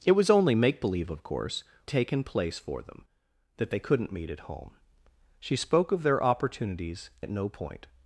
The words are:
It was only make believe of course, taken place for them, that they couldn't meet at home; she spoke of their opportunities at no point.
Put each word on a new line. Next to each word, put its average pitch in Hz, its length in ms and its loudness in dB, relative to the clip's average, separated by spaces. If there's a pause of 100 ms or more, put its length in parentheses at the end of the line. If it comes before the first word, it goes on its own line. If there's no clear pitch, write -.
It 180 80 8
was 196 160 6
only 190 260 6
make 123 260 2
believe 90 280 -2
of 80 140 -10
course, 65 400 -6 (240)
taken 135 380 -2
place 85 340 -4
for 65 240 -8
them, - 240 -20 (500)
that 113 140 -4
they 104 100 -2
couldn't 113 320 -2
meet 82 180 -8
at 73 100 -8
home; - 360 -14 (640)
she - 160 -4
spoke 175 360 2
of 180 100 -2
their 143 200 2
opportunities 101 960 -2
at - 100 -10
no 101 180 -2
point. - 400 -10 (180)